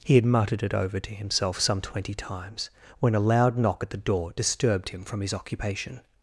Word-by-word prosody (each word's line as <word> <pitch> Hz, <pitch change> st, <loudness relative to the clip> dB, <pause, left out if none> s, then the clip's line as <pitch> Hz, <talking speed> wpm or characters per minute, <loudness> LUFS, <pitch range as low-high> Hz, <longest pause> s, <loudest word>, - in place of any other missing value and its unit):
He 145 Hz, -, +6 dB
had 120 Hz, -2 st, +8 dB
muttered 115 Hz, -3 st, +3 dB
it 100 Hz, -, -2 dB
over 95 Hz, 0 st, -1 dB
to 105 Hz, +3 st, -10 dB
himself 100 Hz, -2 st, 0 dB
some 100 Hz, -2 st, +3 dB
twenty 100 Hz, 0 st, -6 dB
times, 95 Hz, +1 st, -7 dB, 0.3 s
when 120 Hz, -3 st, +4 dB
a -, -, +4 dB
loud 120 Hz, +3 st, +5 dB
knock 110 Hz, -7 st, +1 dB
at -, -, -6 dB
the -, -, -6 dB
door 95 Hz, -4 st, -1 dB
disturbed 95 Hz, -2 st, +1 dB
him 95 Hz, 0 st, -11 dB
from 105 Hz, 0 st, -7 dB
his 100 Hz, -, -2 dB
occupation. 100 Hz, -2 st, -6 dB
100 Hz, 210 wpm, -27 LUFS, 95-110 Hz, 0.3 s, had